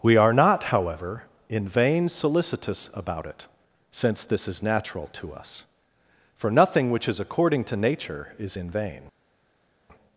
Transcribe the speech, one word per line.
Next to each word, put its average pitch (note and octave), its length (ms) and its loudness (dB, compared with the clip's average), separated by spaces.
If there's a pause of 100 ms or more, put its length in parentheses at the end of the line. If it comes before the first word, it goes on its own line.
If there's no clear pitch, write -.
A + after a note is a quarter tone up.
We A2+ 140 8
are A2 160 8
not, E3+ 320 4
however, F2+ 600 -2 (220)
in G#2+ 200 -4
vain D3 420 2
solicitous D3+ 840 -2
about E2+ 340 -8
it, - 180 -16 (460)
since - 340 -2
this - 220 -2
is F#2+ 160 -8
natural G2+ 500 -4
to - 180 -14
us; - 340 -16 (680)
for - 140 -2
nothing C#3 400 4
which A#2 180 0
is G#2 120 -2
according D3 460 0
to A2+ 120 -6
nature F2+ 640 -4
is G2+ 180 -8
in F2+ 140 -8
vain. F2 340 -6 (1160)